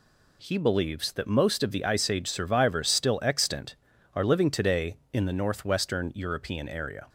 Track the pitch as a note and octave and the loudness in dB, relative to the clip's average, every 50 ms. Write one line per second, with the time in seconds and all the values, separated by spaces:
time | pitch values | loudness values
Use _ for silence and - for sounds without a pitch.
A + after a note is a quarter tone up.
0 | _ _ _ _ _ _ _ _ - - F3+ G3 D#3+ A#2+ F#2+ G2+ F2+ D#2 D#2 D#2 | _ _ _ _ _ _ _ _ -6 -4 -4 2 4 4 4 4 2 0 -2 -6
1 | - - - - - - G#2 B2+ - A2+ - - - G2+ F#2 G2 - G2+ G#2+ G2+ | -6 -6 -4 -6 -2 2 4 4 6 4 2 0 -2 -2 -2 -2 0 0 0 0
2 | - - G#2 F#2 F2 - - - F2+ F2 A2 A#2+ C3 A#2 F2 E2 D2+ - - - | 0 0 -2 -2 -2 -4 -4 -4 -2 0 2 4 4 4 2 0 0 0 0 2
3 | - C3 A2 E2+ - B2+ C#3 - - - D#2+ C#2+ - - - _ _ _ _ _ | 2 0 0 2 0 -2 0 0 -2 -2 -2 -8 -8 -14 -18 _ _ _ _ _
4 | _ _ _ F#2 F#2+ G#2+ D#3 F3+ F#3 D3+ C#3 - G2 G2 F2+ E2+ E2 E2+ - _ | _ _ _ -2 2 2 4 4 4 2 2 2 2 2 2 2 0 -2 -6 _
5 | _ _ - A#2+ G2 F#2 F2+ F#2 G2+ G#2 G#2 - - G2 F#2+ F#2+ - - G2 F2+ | _ _ -2 -2 0 0 0 -2 -2 -2 -4 -4 -2 0 0 0 0 -2 -2 -4
6 | F2 E2+ - G#2 F#2 F2 E2+ D#2+ - - F2+ D#2+ D2 B1+ D2 E2 D#2 C2+ G1+ G1+ | -4 -4 -6 -6 -6 -4 -4 -6 -6 -8 -8 -6 -6 -8 -8 -8 -8 -8 -10 -12
7 | - - | -16 -16